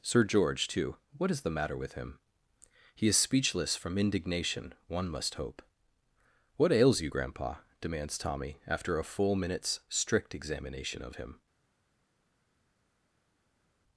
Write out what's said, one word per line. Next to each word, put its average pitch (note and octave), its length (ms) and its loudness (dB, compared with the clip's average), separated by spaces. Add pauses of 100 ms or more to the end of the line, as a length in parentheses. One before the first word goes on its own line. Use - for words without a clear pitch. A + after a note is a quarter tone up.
Sir A#2+ 200 6
George, F2 440 2
too, D2+ 280 -2 (200)
what F3+ 140 0
is D#3+ 120 -2
the E2 100 -2
matter D2+ 260 -2
with C2 160 -6
him? C#2 240 -8 (800)
He A2+ 120 2
is G2+ 100 6
speechless B2+ 580 2
from F2+ 240 -4
indignation F2+ 760 0 (140)
one F2+ 200 -2
must D2+ 280 -4
hope. C2+ 260 -6 (960)
"What F3 140 4
ails B2 300 8
you, D2+ 100 -2
grandpa?" C2 460 -4 (260)
demands D2+ 360 -4
Tommy, C#2 480 -4
after E2 320 -2
a D#2+ 60 0
full G2+ 320 0
minute's F2+ 540 -2
strict - 460 0
examination C#2+ 680 -8
of B1 140 -10
him. - 260 -12 (2500)